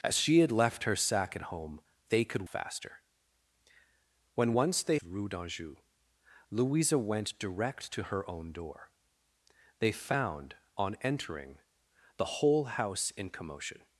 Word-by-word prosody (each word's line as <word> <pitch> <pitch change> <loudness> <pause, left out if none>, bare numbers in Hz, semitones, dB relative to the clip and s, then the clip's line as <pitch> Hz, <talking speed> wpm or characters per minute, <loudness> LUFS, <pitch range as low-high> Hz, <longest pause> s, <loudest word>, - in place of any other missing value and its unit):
As - - +4
she 160 +2 +7
had 165 -5 +7
left 115 +1 +3
her - - +2
sack - - +2
at - - -8
home, 80 -2 -10 0.3
they 115 +1 +4
could 95 -3 -5
faster. 90 - -7 1.3
When 120 -1 +3
once 155 +9 +4
they 160 -4 +3
the - - -18
Rue 100 +2 -5
d'Anjou, 85 -3 -8 0.7
Louisa 145 +7 +4
went 105 -2 -2
direct 110 +6 -4
to - - -3
her 95 -2 -4
own 80 -2 -9
door. 85 0 -12 0.9
They 110 -1 +3
found, 85 - -2 0.2
on 100 +1 -1
entering, 80 - -4 0.6
the - - -2
whole 150 0 +6
house 110 -6 -1
in 100 -2 -8
commotion. 80 -5 -10
105 Hz, 140 wpm, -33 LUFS, 85-130 Hz, 1.3 s, she